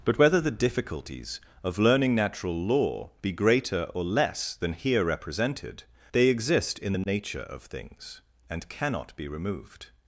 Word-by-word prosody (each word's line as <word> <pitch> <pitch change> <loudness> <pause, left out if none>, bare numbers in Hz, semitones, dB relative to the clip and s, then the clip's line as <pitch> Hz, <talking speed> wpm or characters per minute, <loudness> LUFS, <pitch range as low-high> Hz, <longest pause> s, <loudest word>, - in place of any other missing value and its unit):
But - - +1
whether 150 +4 +7
the 155 -2 0
difficulties 120 - -4 0.2
of 90 +1 -4
learning 125 +3 +5
natural 105 -5 -1
law 85 - 0
be 100 - -2
greater 110 +1 +2
or 90 - -3
less 85 - 0
than 85 -1 -3
here 120 +9 +1
represented, 85 -1 -3 0.3
they 125 +1 +6
exist 130 +6 +2
in 100 - -3
the 95 - 0
nature 100 +2 -3
of - - -12
things, - - -13 0.3
and 85 0 -8
cannot - - -4
be 75 - -8
removed. 85 +7 -8
105 Hz, 155 wpm, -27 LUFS, 85-125 Hz, 0.3 s, whether